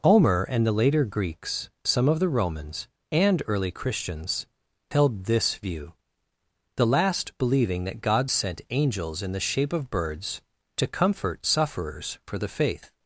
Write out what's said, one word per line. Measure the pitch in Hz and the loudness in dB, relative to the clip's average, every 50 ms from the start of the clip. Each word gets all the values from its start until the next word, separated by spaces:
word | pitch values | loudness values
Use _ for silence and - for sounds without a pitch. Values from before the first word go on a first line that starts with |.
| - | 6
Homer | 160 208 226 165 107 90 90 95 - | 8 8 8 8 6 4 2 0 0
and | 127 117 113 | 0 2 2
the | 113 | 2
later | 107 107 117 135 147 156 135 | 4 4 4 4 4 2 0
Greeks, | 104 - 110 98 85 80 _ - - - - - - _ _ _ | 0 0 -2 -2 -2 -4 _ -10 -10 -10 -10 -10 -14 _ _ _
some | - - 123 127 139 | -2 0 2 2 2
of | 156 156 | 2 2
the | 185 180 | 0 0
Romans | 143 120 98 87 80 78 73 76 78 - - _ _ _ _ _ | 2 0 0 0 -2 -6 -8 -10 -10 -12 -14 _ _ _ _ _
and | 151 156 190 202 190 - - | 0 2 4 4 2 2 0
early | - 107 98 95 90 | 0 0 0 0 -2
Christians | - - - 98 - - - - 85 78 82 90 - - - _ _ _ _ _ _ _ _ _ | -4 -4 -4 -4 -4 -4 -6 -6 -6 -6 -6 -6 -6 -6 -8 _ _ _ _ _ _ _ _ _
held | - 147 147 139 117 95 92 | 2 2 2 2 2 -2 -2
this | 104 113 113 - - - | 0 0 2 2 -2 -4
view | - - 95 85 78 73 82 - _ _ _ _ _ _ _ _ _ _ _ _ _ _ _ _ | -4 -6 -6 -6 -6 -8 -12 -16 _ _ _ _ _ _ _ _ _ _ _ _ _ _ _ _
the | - 123 | 2 2
last | 113 123 151 190 196 175 - - - _ | 4 4 4 2 2 0 -2 -6 -10 _
believing | _ 131 123 131 139 120 92 90 90 90 | _ 0 2 2 2 2 2 0 -2 -2
that | 95 - 110 | -4 -6 -4
God | - 110 107 120 139 135 | 0 2 2 2 2 0
sent | - - - 95 85 - - _ | -2 -2 -2 -4 -6 -8 -8 _
angels | 113 135 151 139 104 98 85 80 80 85 | -2 0 0 0 0 -2 -4 -4 -4 -4
in | 98 92 | -4 -4
the | 92 95 | -2 -2
shape | - - - 135 143 143 175 | -4 -2 0 -2 -2 0 -2
of | 165 135 - | -4 -4 -2
birds | - 92 82 80 78 82 95 - - - _ _ _ _ _ _ _ | -2 -2 -2 -2 -6 -8 -8 -10 -12 -12 _ _ _ _ _ _ _
to | - - | -2 -2
comfort | - - - 175 202 196 - - 92 82 - - | -2 0 0 2 2 2 0 -2 -4 -4 -4 -4
sufferers | - - 151 156 147 - - 82 73 73 73 76 - - - _ | -2 0 0 0 -2 -2 -6 -6 -6 -8 -8 -10 -10 -12 -12 _
for | - - | -8 -6
the | 95 104 101 | -4 -4 -6
faith. | - - 156 123 80 - - - _ _ _ | -2 -2 0 0 -2 -4 -10 -20 _ _ _